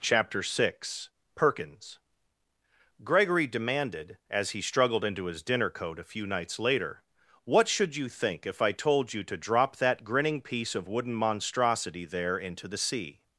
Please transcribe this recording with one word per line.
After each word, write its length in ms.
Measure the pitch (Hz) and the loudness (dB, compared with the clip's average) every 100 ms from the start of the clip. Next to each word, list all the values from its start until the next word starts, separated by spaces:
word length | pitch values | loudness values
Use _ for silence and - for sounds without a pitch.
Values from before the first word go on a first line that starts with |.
CHAPTER 380 | - 117 104 101 | 4 2 2 -2
six 720 | - - 107 - - - - _ _ | -4 0 0 0 -12 -10 -14 _ _
"Perkins," 640 | - 151 - 76 69 - - _ _ _ _ _ _ _ _ _ _ | 2 2 2 -12 -14 -20 -20 _ _ _ _ _ _ _ _ _ _
Gregory 420 | 107 175 196 175 | 2 4 4 2
demanded, 720 | 139 117 113 139 135 80 78 - _ | 2 -2 0 0 -2 -6 -10 -16 _
as 180 | 101 101 | -2 0
he 120 | 104 | -4
struggled 440 | - 135 127 110 | -2 4 4 4
into 200 | 104 95 | 0 -2
his 180 | 90 82 | -6 -6
dinner 260 | 98 123 101 | -2 0 0
coat 300 | - 85 82 | -2 -6 -6
a 40 | |
few 220 | 82 110 | -10 -8
nights 320 | 104 95 87 - | -4 -4 -4 -2
later, 460 | 113 131 82 - _ _ _ _ | 0 0 -2 -10 _ _ _ _
"what 240 | - 180 220 | 2 4 4
should 280 | - 185 | 2 0
you 140 | 143 127 | -2 -8
think 380 | - 110 85 101 | -2 -2 0 -6
if 160 | - | 2
I 80 | 107 | 2
told 420 | 98 151 143 127 | 2 2 2 2
you 100 | 107 | -6
to 140 | 92 92 | -6 -8
drop 400 | 87 117 131 - | 2 4 4 4
that 260 | 127 123 | 2 2
grinning 380 | 107 127 156 151 | 0 0 2 -2
piece 320 | - 120 113 | -4 -4 -2
of 160 | 101 92 | -4 -2
wooden 240 | 113 123 | -4 -2
monstrosity 920 | 117 110 104 - - 120 113 98 87 82 | 0 0 0 -2 2 2 2 -4 -8 -6
there 320 | 90 87 92 | -2 -2 -2
into 280 | 92 87 95 | -4 -10 -8
the 120 | 98 | -4
sea?" 420 | - 127 78 - _ | -4 -4 -6 -14 _